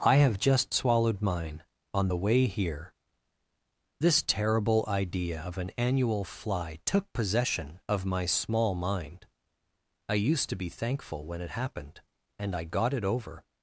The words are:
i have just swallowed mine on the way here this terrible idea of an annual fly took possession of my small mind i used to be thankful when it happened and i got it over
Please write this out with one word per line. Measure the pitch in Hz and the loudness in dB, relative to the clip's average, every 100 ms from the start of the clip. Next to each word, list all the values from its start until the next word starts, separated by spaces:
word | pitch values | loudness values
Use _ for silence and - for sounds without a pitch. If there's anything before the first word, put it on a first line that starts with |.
i | 113 | 6
have | 139 139 101 | 6 6 4
just | 135 131 - | 2 2 2
swallowed | - 127 117 113 98 | -2 2 4 2 2
mine | 101 87 80 78 - _ _ | 0 0 -4 -8 -14 _ _
on | 98 95 | 0 2
the | 90 | 2
way | 101 123 123 | 2 2 2
here | 101 87 76 82 _ _ _ _ _ _ _ _ _ _ _ | 0 -2 -4 -12 _ _ _ _ _ _ _ _ _ _ _
this | 165 - | 2 4
terrible | - 101 107 113 107 110 107 | 0 0 2 2 4 2 2
idea | 101 95 90 87 80 | -2 0 -2 -2 -4
of | 90 90 | -6 -6
an | 92 - | -6 -2
annual | 123 135 123 104 | 0 2 2 0
fly | 98 - 107 95 82 80 | -4 -8 -2 -2 -2 -6
took | - 196 196 | 0 0 0
possession | - 101 107 127 - 73 85 - | -4 0 2 0 -4 -6 -10 -4
of | 101 95 | -2 0
my | 92 | -2
small | 90 - - 110 110 92 | 0 -2 0 0 0 0
mind | 90 98 76 85 - _ _ _ _ _ _ _ - | -2 -2 -4 -12 -20 _ _ _ _ _ _ _ -2
i | |
used | 107 110 156 - | 0 2 0 -2
to | 95 | -4
be | 90 | -6
thankful | - 117 139 - 76 76 | -4 -4 -4 -6 -8 -6
when | 85 | -6
it | 85 | -6
happened | 110 131 - 71 - _ _ _ - | -6 -6 -6 -12 -16 _ _ _ -8
and | 101 | -4
i | 87 | -4
got | 85 92 117 | -2 0 0
it | 135 | 0
over | 98 120 107 76 _ _ | -2 -2 -6 -14 _ _